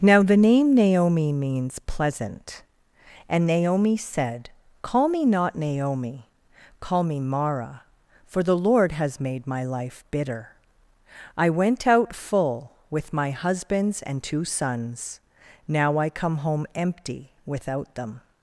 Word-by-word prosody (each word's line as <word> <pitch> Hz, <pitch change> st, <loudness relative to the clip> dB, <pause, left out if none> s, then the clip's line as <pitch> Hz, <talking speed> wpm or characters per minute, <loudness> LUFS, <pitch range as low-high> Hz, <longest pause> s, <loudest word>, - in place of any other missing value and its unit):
Now 200 Hz, 0 st, +9 dB
the 205 Hz, +1 st, +6 dB
name 245 Hz, +7 st, +7 dB
Naomi 175 Hz, -, +4 dB
means 135 Hz, -2 st, -3 dB
"pleasant." 140 Hz, -8 st, -6 dB, 0.7 s
And 170 Hz, 0 st, +2 dB
Naomi 180 Hz, +6 st, +2 dB
said: 120 Hz, -, -5 dB, 0.3 s
"Call 255 Hz, +4 st, +2 dB
me 325 Hz, -3 st, +1 dB
not 180 Hz, -6 st, +2 dB
Naomi; 140 Hz, -5 st, -4 dB, 0.5 s
call 180 Hz, -1 st, 0 dB
me 155 Hz, -4 st, -3 dB
Mara, 135 Hz, -2 st, -3 dB, 0.4 s
for 185 Hz, -, -2 dB
the 185 Hz, 0 st, +3 dB
Lord 200 Hz, -2 st, +4 dB
has 150 Hz, -3 st, -3 dB
made 130 Hz, -2 st, -5 dB
my 130 Hz, -1 st, -4 dB
life 125 Hz, -1 st, -7 dB
bitter. 130 Hz, -7 st, -6 dB, 0.8 s
I 170 Hz, +1 st, +4 dB
went 200 Hz, +11 st, +1 dB
out 235 Hz, -2 st, +5 dB
full, 140 Hz, -, -1 dB, 0.2 s
with 155 Hz, 0 st, -5 dB
my 145 Hz, -2 st, -1 dB
husbands 190 Hz, +7 st, -2 dB
and 135 Hz, -1 st, -7 dB
two 155 Hz, +2 st, -3 dB
sons; 120 Hz, -7 st, -4 dB, 0.5 s
now 150 Hz, -1 st, +2 dB
I 155 Hz, 0 st, +1 dB
come 165 Hz, 0 st, -3 dB
home 150 Hz, 0 st, -2 dB
empty, 170 Hz, -7 st, -6 dB
without 140 Hz, -1 st, -7 dB
them. 125 Hz, -1 st, -10 dB
155 Hz, 135 wpm, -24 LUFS, 135-185 Hz, 0.8 s, Now